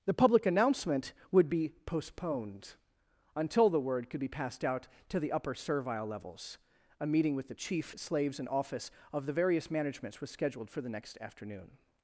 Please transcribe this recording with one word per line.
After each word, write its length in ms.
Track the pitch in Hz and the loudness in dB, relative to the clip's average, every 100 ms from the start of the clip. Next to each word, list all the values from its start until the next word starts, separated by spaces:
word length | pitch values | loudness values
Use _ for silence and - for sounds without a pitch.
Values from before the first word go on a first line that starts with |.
The 80 | - | -2
public 320 | - 254 226 | 4 6 8
announcement 680 | 190 175 247 277 175 139 - - - | 6 4 4 2 0 -2 -2 -18 4
would 180 | 185 151 | 6 6
be 200 | 165 156 - | 2 -2 -6
postponed 880 | - 165 - - 180 139 107 98 - - _ _ _ _ _ | -6 -6 -6 -8 -4 -4 -6 -12 -16 -20 _ _ _ _ _
until 340 | 151 160 233 220 | -4 0 4 6
the 100 | 160 | 4
word 300 | 131 127 120 | 0 -2 -4
could 100 | 147 | -6
be 80 | 131 | -4
passed 360 | 143 127 - | -4 -8 -2
out 240 | 143 127 - - _ | -2 -2 -8 -20 _
to 100 | 185 | -4
the 120 | 147 | 0
upper 220 | 151 147 | -2 -4
servile 540 | 127 - 143 123 110 110 | -6 -2 -2 -2 -4 -4
levels. 500 | 104 90 85 - - _ _ _ _ | -8 -10 -14 -14 -16 _ _ _ _
A 80 | 147 | 2
meeting 280 | 156 156 | 4 4
with 120 | 135 131 | 0 -4
the 80 | |
chief 400 | - - 180 - - | -10 -4 -4 -4 -12
slaves 440 | - 156 143 139 | -2 0 0 -2
in 80 | 123 | -2
office 440 | 135 139 123 - - - | -2 -2 -6 -10 -16 -8
of 140 | 147 139 | -6 -2
the 80 | |
various 360 | 147 185 165 - | 0 2 2 0
Managements 500 | 156 147 131 117 - | -2 -2 -6 -10 -10
was 100 | 139 | -12
scheduled 400 | - 147 127 107 | -2 -4 -2 -8
for 120 | - | -6
the 80 | 123 | -6
next 280 | 107 - - | -8 -10 -14
afternoon. 500 | 107 - 104 101 87 - _ _ | -14 -12 -12 -12 -14 -20 _ _